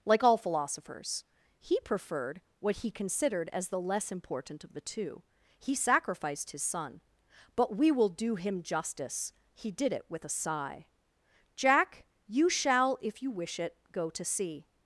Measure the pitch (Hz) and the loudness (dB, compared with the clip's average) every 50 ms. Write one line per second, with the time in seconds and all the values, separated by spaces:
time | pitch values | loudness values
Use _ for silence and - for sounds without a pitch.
0 | _ 208 214 220 254 240 233 214 - 180 165 151 143 - - 156 - - 127 - | _ 4 4 8 8 6 6 6 2 0 0 0 0 -2 -6 -8 -10 -14 -16 -12
1 | - - - - - _ _ _ _ _ _ _ - - 349 508 - - 214 190 | -8 -8 -8 -8 -10 _ _ _ _ _ _ _ -2 0 0 0 2 0 -2 -2
2 | - - 175 143 123 127 160 180 _ _ _ _ - 208 202 - - 220 - - | -2 -4 -4 -4 -2 -4 -6 -10 _ _ _ _ -2 0 0 0 -4 -6 -4 -4
3 | 202 190 - - 302 277 214 175 165 - - 185 185 - 196 185 180 180 196 214 | -4 -2 0 0 0 0 0 0 -4 -2 -4 -6 -4 -4 -4 -4 -2 -2 -2 -2
4 | - - 196 180 - - 160 127 - - 147 151 - - - 147 _ - - 220 | -2 -4 -8 -10 -6 -6 -6 -6 -6 -8 -14 -14 -14 -14 -14 -12 _ -8 -6 -6
5 | 202 147 - - _ _ _ _ _ _ _ _ - - 277 - - 247 247 320 | -6 -6 -8 -10 _ _ _ _ _ _ _ _ -6 -4 -2 0 4 4 4 4
6 | - - 180 - - 151 143 - - - - 143 - - - 175 151 131 - - | 4 -2 -6 -4 -4 -6 -4 -6 -8 -10 -8 -6 -4 -4 -2 -4 -6 -6 -10 -16
7 | _ _ _ _ _ _ _ - - _ _ - 247 - 208 190 294 320 294 254 | _ _ _ _ _ _ _ -20 -20 _ _ 0 2 2 2 4 4 4 6 6
8 | 220 202 170 - 220 233 226 175 175 202 196 180 165 - 170 160 - - - - | 4 2 2 -2 -2 -2 -2 0 -2 -2 -2 -4 -4 -2 -2 -2 -2 -4 -6 -6
9 | 139 120 - - - - _ _ _ _ _ - - 220 175 - 277 254 175 - | -6 -6 -4 -6 -6 -8 _ _ _ _ _ -8 -8 -8 -4 0 0 0 0 -2
10 | - _ 170 160 - 151 - - - 165 156 151 139 135 - - 160 _ _ _ | -6 _ -10 -8 -6 -6 -6 -4 -2 -2 -2 -2 -4 -6 -8 -10 -16 _ _ _
11 | _ _ _ _ _ _ _ _ _ _ _ - - 262 262 302 370 - - - | _ _ _ _ _ _ _ _ _ _ _ 2 4 6 6 6 4 2 -6 -20
12 | - _ _ _ _ - 208 269 320 359 - - - 285 254 254 254 262 262 - | -20 _ _ _ _ -2 2 4 4 4 4 2 2 4 4 4 4 2 0 -2
13 | - 214 208 - 262 269 226 180 170 - - - 170 - _ _ _ _ - 190 | -4 -8 -6 -4 -6 -6 -4 -4 -6 -6 -4 -4 -4 -4 _ _ _ _ -4 -4
14 | 165 160 160 - 170 - - - 196 170 156 147 - _ _ _ _ | -4 -4 -4 -6 -4 -4 -2 -2 -2 -4 -6 -10 -14 _ _ _ _